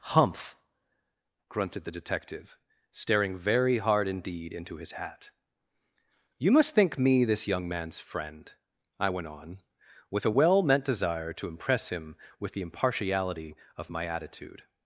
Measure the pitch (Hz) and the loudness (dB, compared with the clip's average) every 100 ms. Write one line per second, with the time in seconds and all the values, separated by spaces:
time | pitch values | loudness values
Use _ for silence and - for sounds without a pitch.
0 | - 156 113 - - - _ _ _ _ | 2 2 2 -2 -16 -18 _ _ _ _
1 | _ _ _ _ _ 107 95 98 82 82 | _ _ _ _ _ -4 -2 -4 -8 -10
2 | - 90 - 90 90 - _ _ _ - | -4 -4 -4 -12 -12 -20 _ _ _ -6
3 | - 107 98 92 90 120 127 120 107 104 | 2 2 2 -2 0 2 4 2 4 2
4 | 98 95 92 87 82 85 85 80 82 - | 2 -2 -6 -8 -8 -10 -8 -10 -10 -8
5 | 85 - - _ _ _ _ _ _ _ | -10 -12 -20 _ _ _ _ _ _ _
6 | _ _ _ _ 151 277 - - 185 - | _ _ _ _ 4 6 6 4 4 4
7 | 131 131 117 107 - 90 87 87 82 - | 4 6 4 2 2 -2 0 -4 -4 -8
8 | - 85 76 78 - _ _ _ _ _ | -6 -6 -6 -12 -20 _ _ _ _ _
9 | 98 90 82 76 78 95 _ _ _ - | -2 0 -6 -12 -14 -16 _ _ _ -20
10 | _ 101 117 110 165 190 170 139 139 107 | _ -2 2 4 6 6 4 2 2 0
11 | 90 82 82 85 90 80 - 127 - 87 | 0 -2 -6 -6 -8 -6 -2 -2 0 -6
12 | 78 78 - _ 101 104 87 - 127 - | -8 -16 -20 _ -6 -6 -8 0 0 0
13 | 95 95 92 85 80 76 - - 85 82 | -2 0 -2 -6 -10 -14 -18 -14 -8 -6
14 | 85 82 82 - 85 85 _ _ | -4 -4 -6 -12 -14 -18 _ _